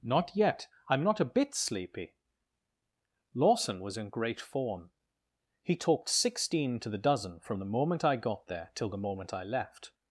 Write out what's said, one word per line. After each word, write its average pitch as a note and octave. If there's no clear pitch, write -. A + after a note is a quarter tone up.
"Not -
yet, G3+
I'm C3+
not G#3+
a D#3+
bit C#4
sleepy. -
Lawson C3+
was G2
in G#2
great A2+
form. G2+
He F3
talked -
sixteen D3+
to A2+
the G#2
dozen G2+
from G#2
the G2
moment C#3
I C#3+
got A2+
there F2
till A2
the F#2+
moment G2
I F#2
left." A2